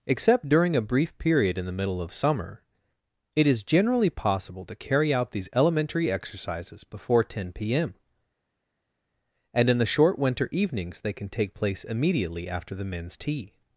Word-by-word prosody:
Except 230 - +3
during 165 +2 +5
a 120 - +4
brief 125 +9 0
period 140 - +2
in 90 0 -4
the - - -5
middle 95 -1 -3
of 85 - -8
summer, - - -1 0.7
it 155 -1 +5
is 125 -7 +3
generally 205 - +4
possible 95 - -3
to - - -12
carry 145 +2 +1
out 125 -1 -1
these 95 -4 -6
elementary 155 +4 +2
exercises - - -7
before 115 +3 +1
ten 95 -5 -8
P 110 +5 -3
M, 160 +1 0 1.6
and 120 +1 +4
in 120 -1 +5
the 120 - +3
short 155 - +4
winter 130 -3 0
evenings 120 - -3
they 105 - -3
can 100 0 -10
take 105 -1 -3
place 100 -3 -3
immediately 115 - -1
after 90 +2 -7
the 100 +1 -7
men's 90 -2 -7
tea. 140 -10 -6
120 Hz, 170 wpm, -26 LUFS, 95-155 Hz, 1.6 s, during